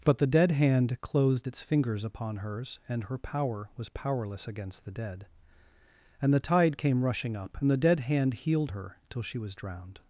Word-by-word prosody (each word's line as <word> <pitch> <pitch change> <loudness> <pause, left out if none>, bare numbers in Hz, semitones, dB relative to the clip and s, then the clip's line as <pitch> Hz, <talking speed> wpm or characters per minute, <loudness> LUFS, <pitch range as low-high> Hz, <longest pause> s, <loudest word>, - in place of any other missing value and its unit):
But 150 -2 +5
the 145 - +3
dead 160 +6 +6
hand 130 -4 +4
closed 135 -3 +2
its 130 - -6
fingers 115 -8 0
upon 110 0 -7
hers, 110 +4 -8
and 120 -3 -4
her 130 +4 -6
power 120 -6 -4
was 115 -3 -8
powerless 110 -8 -5
against 100 -4 -10
the 100 - -11
dead. 100 -2 -9 0.9
And 140 +1 +4
the 140 - +6
tide 165 0 +4
came 130 -4 +2
rushing 125 -2 -1
up, 95 -2 -10
and 140 - +3
the 140 - +5
dead 165 +2 +5
hand 135 0 +1
healed 155 +1 -1
her 95 -2 -10
till 120 - -6
she 125 - -6
was 105 -4 -8
drowned. 95 0 -12
125 Hz, 195 wpm, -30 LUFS, 105-140 Hz, 0.9 s, dead